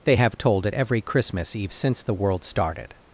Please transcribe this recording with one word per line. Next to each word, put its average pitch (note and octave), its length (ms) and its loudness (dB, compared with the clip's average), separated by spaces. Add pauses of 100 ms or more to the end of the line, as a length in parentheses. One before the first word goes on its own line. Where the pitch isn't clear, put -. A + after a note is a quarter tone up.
They C#3 120 6
have A#2 220 4
told G2 280 2
it G#2 100 -2
every B2 280 0
Christmas - 540 -2
Eve G2+ 180 -6
since - 300 0
the A2 100 -2
world F#2+ 300 0
started. D#2+ 520 -4 (180)